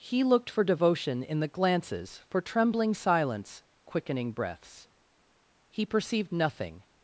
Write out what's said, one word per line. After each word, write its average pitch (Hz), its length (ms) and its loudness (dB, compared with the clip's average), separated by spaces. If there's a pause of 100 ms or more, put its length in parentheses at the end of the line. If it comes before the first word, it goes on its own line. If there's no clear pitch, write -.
He 247 200 0
looked 247 260 4
for 220 140 2
devotion 170 580 2
in 151 200 -2
the 156 60 0
glances, 175 800 -2
for 185 140 -2
trembling 226 540 0
silence, 143 640 0 (240)
quickening 131 460 -4
breaths. - 560 -8 (840)
He 214 160 -4
perceived 214 480 -2
nothing. 107 520 -4 (200)